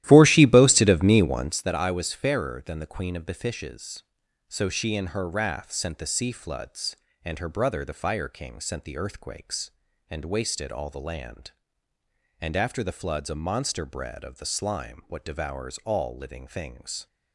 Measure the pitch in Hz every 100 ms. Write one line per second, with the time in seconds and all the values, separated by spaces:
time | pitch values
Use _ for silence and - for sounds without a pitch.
0 | - 147 156 - 139 123 135 - 104 87
1 | 95 110 82 62 69 - 92 78 92 90
2 | 85 - 135 139 69 62 - 78 78 -
3 | 90 87 80 90 120 - 67 60 - -
4 | _ _ _ _ _ - 98 - 117 107
5 | 92 101 90 95 107 71 - - 90 78
6 | 80 - 123 113 - 65 60 - - -
7 | _ _ 85 80 85 98 131 73 69 -
8 | 85 107 69 - 67 58 - 78 - 67
9 | 101 - - - - - - _ _ _
10 | _ 78 82 104 113 - 69 58 73 69
11 | 73 82 60 57 - _ _ _ _ _
12 | _ _ _ _ 82 85 120 - 90 -
13 | 90 76 73 76 82 110 139 - 71 65
14 | 64 - 67 - - - 101 95 58 60
15 | _ 80 - 73 73 67 65 - 110 104
16 | 62 62 67 65 65 95 71 60 - -
17 | - _ _